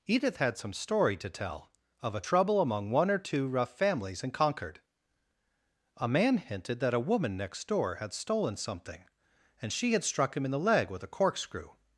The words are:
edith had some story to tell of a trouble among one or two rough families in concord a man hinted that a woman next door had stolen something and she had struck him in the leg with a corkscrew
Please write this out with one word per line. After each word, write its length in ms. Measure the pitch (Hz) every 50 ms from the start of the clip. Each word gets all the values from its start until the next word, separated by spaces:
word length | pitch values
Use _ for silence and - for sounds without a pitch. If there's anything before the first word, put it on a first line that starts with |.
| _
edith 300 | - 214 254 285 254 185
had 200 | - 147 123 107
some 160 | - - 110 92
story 420 | - - - 214 220 175 113 101
to 120 | 85 - 98
tell 400 | - - 104 90 76 76 - _ _ _ _ _ _ _
of 140 | - 117 101
a 60 | -
trouble 420 | - - 180 180 190 190 214 202
among 300 | 175 127 107 104 104 104
one 200 | 117 143 170 196
or 80 | 202 190
two 280 | 190 - - 143 135
rough 240 | 131 127 127 123 -
families 520 | - - 190 202 185 127 98 95 92 -
in 80 | - 131
concord 500 | - - 156 151 139 - 95 80 - - _ _ _ _ _ _ _ _ _ _ _ _ _ _ _ _ _ _ _ _ _ _ _
a 100 | - 131
man 300 | 117 123 156 208 269 262
hinted 420 | 196 - - 104 95 - - 120 123
that 160 | 139 123 117
a 40 | 120
woman 380 | 120 165 233 233 160 110 98
next 300 | 92 101 92 - - -
door 300 | - 214 190 123 92 85
had 160 | - 110 101
stolen 420 | - - - - - 220 190 123 101
something 500 | - - - 101 87 _ - 76 - - _ _ _ _ _ _ _ _ _ _ _
and 120 | - 107
she 200 | - - 240 240
had 120 | 226 202 -
struck 320 | - - - 139 131 -
him 80 | 147 135
in 80 | 131
the 60 | 135 143
leg 300 | 170 220 226 160 104 90
with 140 | 95 90
a 60 | - -
corkscrew 640 | - - 196 185 - - - - - 87 76 - - _ _ _ _